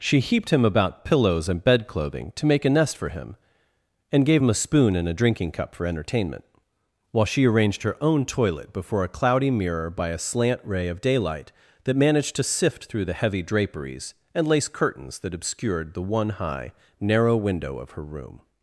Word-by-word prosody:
She 145 - +4
heaped 210 - 0
him 140 -7 +5
about 100 -3 +1
pillows 95 - +3
and 90 -3 -3
bedclothing 105 - +1
to 150 - -2
make 145 -1 +3
a 135 - +5
nest 155 -1 +3
for - - -6
him, - - -12 0.8
and 140 -2 +5
gave 155 0 +5
him 130 -3 +3
a 110 - +3
spoon 125 - +3
and 85 -1 -1
a - - -2
drinking 110 -4 +1
cup - - -7
for 85 - -6
entertainment, 85 -3 -4 0.7
while 110 -2 +3
she 130 +9 +2
arranged 110 -4 +3
her 105 -2 -2
own 150 -3 +2
toilet 110 - -2
before - - -3
a - - -6
cloudy 130 +2 +2
mirror 85 -7 -2
by 85 0 -4
a 85 0 -5
slant 120 +1 0
ray 95 -3 -4
of 85 +2 -6
daylight 105 - -1 0.3
that 130 0 -1
managed 150 +1 +3
to 135 - 0
sift - - 0
through 100 -4 -5
the 90 - -5
heavy 100 -5 -1
draperies 80 -9 -4 0.2
and 165 -2 0
lace 155 -4 +3
curtains 65 0 -4
that - - -8
obscured 80 -1 -4
the 90 - -6
one 110 +2 -1
high, 100 - -6 0.3
narrow 115 +3 +3
window 90 -11 -2
of - - -12
her 75 - -12
room. 75 -4 -14
105 Hz, 195 wpm, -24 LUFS, 85-130 Hz, 0.8 s, him